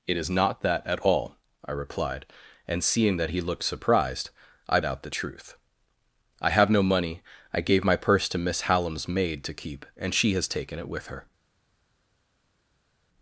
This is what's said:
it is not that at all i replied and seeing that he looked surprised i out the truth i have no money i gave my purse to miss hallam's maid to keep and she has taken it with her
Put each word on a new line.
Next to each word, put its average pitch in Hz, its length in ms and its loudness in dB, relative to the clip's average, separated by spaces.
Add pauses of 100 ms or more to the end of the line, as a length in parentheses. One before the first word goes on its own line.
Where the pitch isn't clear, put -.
it 87 100 0
is 80 120 -4
not 95 320 0
that 87 240 0
at 87 140 -2
all 76 360 2 (300)
i - 60 -8
replied 71 540 -6 (420)
and 85 160 -2
seeing 107 340 2
that 82 120 -2
he 87 120 -2
looked 85 220 -4
surprised 71 680 0 (380)
i 90 180 4
out 69 180 -4
the 73 80 -10
truth - 460 -8 (840)
i 85 100 2
have 101 200 6
no 104 120 6
money 90 400 0 (300)
i 90 80 0
gave 92 240 2
my 90 120 4
purse - 340 2
to 92 80 -2
miss 87 240 -2
hallam's 87 460 0
maid 87 360 -2
to 80 100 -8
keep 71 300 -10 (120)
and 95 180 -4
she 104 200 2
has 90 140 0
taken 78 300 -6
it 78 100 -8
with 78 180 -8
her 67 200 -12 (1900)